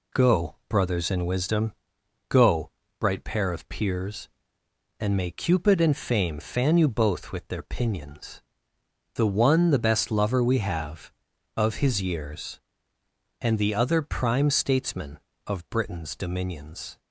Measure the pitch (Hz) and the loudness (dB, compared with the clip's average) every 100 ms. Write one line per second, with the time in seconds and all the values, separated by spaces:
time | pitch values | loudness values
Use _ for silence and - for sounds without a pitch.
0 | _ - 127 92 85 - _ 107 90 87 | _ 2 4 4 0 -10 _ 0 2 -2
1 | 85 92 87 92 90 107 110 _ _ _ | -2 -2 0 -2 0 0 0 _ _ _
2 | _ _ _ 131 117 82 73 _ _ _ | _ _ _ 4 6 4 -4 _ _ _
3 | 107 98 - 110 95 85 - - 104 90 | -2 -2 -4 -2 -2 -2 -8 -4 -2 -2
4 | 95 104 - _ _ _ _ _ _ _ | -6 -8 -16 _ _ _ _ _ _ _
5 | 104 98 90 - - 180 208 180 165 143 | 0 0 0 -4 0 2 4 4 4 0
6 | - 113 87 76 - 123 135 170 151 113 | 0 0 0 -4 -6 -2 2 4 2 2
7 | 110 87 - 90 _ 85 - - 120 95 | 0 0 -6 -8 _ -10 -6 -2 -2 -2
8 | 73 73 - - _ _ _ _ _ _ | -8 -16 -18 -20 _ _ _ _ _ _
9 | _ - 110 98 123 160 175 131 113 110 | _ -2 0 2 4 4 4 2 2 0
10 | - 104 107 127 120 131 98 82 76 80 | 0 0 2 2 2 2 0 -2 -6 -10
11 | - _ _ _ _ - 110 - 139 104 | -18 _ _ _ _ -2 -2 0 0 0
12 | 92 82 73 76 - - _ _ _ _ | -2 -4 -6 -10 -12 -16 _ _ _ _
13 | _ _ _ _ 117 110 104 104 127 165 | _ _ _ _ 0 2 2 0 0 0
14 | 151 - 120 127 147 - - 131 - - | -2 -2 0 2 2 2 0 0 -2 -8
15 | 73 69 _ _ - 95 - 113 101 87 | -8 -12 _ _ -6 -6 -2 -4 -2 -6
16 | 80 - 90 90 92 78 73 82 - - | -8 -6 -4 -2 -4 -6 -12 -14 -16 -18
17 | _ | _